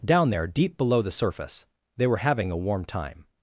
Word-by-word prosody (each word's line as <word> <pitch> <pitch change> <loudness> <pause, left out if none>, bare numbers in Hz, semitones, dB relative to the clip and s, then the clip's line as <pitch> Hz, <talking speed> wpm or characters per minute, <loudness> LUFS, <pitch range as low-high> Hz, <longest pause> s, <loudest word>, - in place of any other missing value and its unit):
Down 165 -4 +5
there, 85 -7 -1
deep 170 - 0
below 125 -3 +3
the 95 -4 -4
surface, - - -2 0.3
they 125 - +3
were 115 -2 +3
having 110 -8 +1
a 85 - -3
warm 95 +1 -2
time. - - -8
115 Hz, 210 wpm, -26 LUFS, 95-145 Hz, 0.3 s, Down